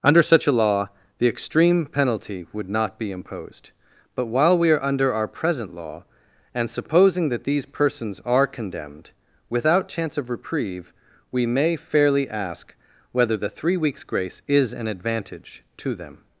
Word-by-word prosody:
Under 160 Hz, +5 st, +8 dB
such 165 Hz, -1 st, +5 dB
a -, -, +6 dB
law 105 Hz, -5 st, +2 dB, 0.3 s
the 120 Hz, -, +4 dB
extreme 165 Hz, +7 st, +3 dB
penalty 115 Hz, -, -2 dB
would 105 Hz, -2 st, -6 dB
not 110 Hz, -1 st, -1 dB
be 110 Hz, -3 st, -4 dB
imposed; 90 Hz, -1 st, -11 dB, 0.4 s
but 125 Hz, -, -1 dB
while 145 Hz, +10 st, +4 dB
we 170 Hz, -1 st, +4 dB
are 150 Hz, -3 st, +3 dB
under 135 Hz, -1 st, +1 dB
our 110 Hz, 0 st, -1 dB
present 125 Hz, -, -3 dB
law, 80 Hz, -1 st, -11 dB, 0.5 s
and 120 Hz, -1 st, -1 dB
supposing 180 Hz, -1 st, +3 dB
that 120 Hz, -2 st, -3 dB
these 140 Hz, 0 st, -1 dB
persons 135 Hz, -8 st, -2 dB
are 130 Hz, +3 st, +4 dB
condemned, 80 Hz, -, -10 dB, 0.4 s
without 155 Hz, +10 st, +2 dB
chance 165 Hz, -3 st, -5 dB
of 135 Hz, -4 st, -3 dB
reprieve, 110 Hz, -, -5 dB, 0.4 s
we 125 Hz, -1 st, +1 dB
may 140 Hz, +8 st, +2 dB
fairly 145 Hz, -3 st, +2 dB
ask 100 Hz, -6 st, -7 dB, 0.4 s
whether 120 Hz, -3 st, +2 dB
the 105 Hz, 0 st, -3 dB
three 175 Hz, +4 st, -1 dB
weeks' 155 Hz, -5 st, -2 dB
grace 95 Hz, -1 st, -4 dB
is 140 Hz, -4 st, +3 dB
an 120 Hz, -2 st, -6 dB
advantage 110 Hz, 0 st, -6 dB
to -, -, -3 dB
them. -, -, -14 dB
125 Hz, 160 wpm, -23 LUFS, 105-145 Hz, 0.5 s, Under